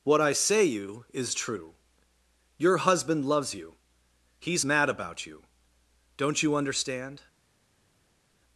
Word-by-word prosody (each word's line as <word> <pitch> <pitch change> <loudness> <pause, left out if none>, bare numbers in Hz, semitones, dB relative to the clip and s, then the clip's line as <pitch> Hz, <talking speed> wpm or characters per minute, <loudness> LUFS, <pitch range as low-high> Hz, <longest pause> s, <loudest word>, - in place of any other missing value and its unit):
What 150 +2 +4
I 150 -2 +4
say 210 +9 +4
you 105 +3 -3
is 125 -2 -3
true. 85 -9 -6 0.8
Your 185 0 +4
husband 165 -3 +2
loves 145 -3 0
you. 80 -4 -15 0.6
He's 165 -3 0
mad 145 +1 +3
about 90 -8 -6
you. 75 -1 -20 0.7
Don't 150 +3 0
you 150 -2 +1
understand?" 135 -1 -3
140 Hz, 120 wpm, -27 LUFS, 115-150 Hz, 0.8 s, What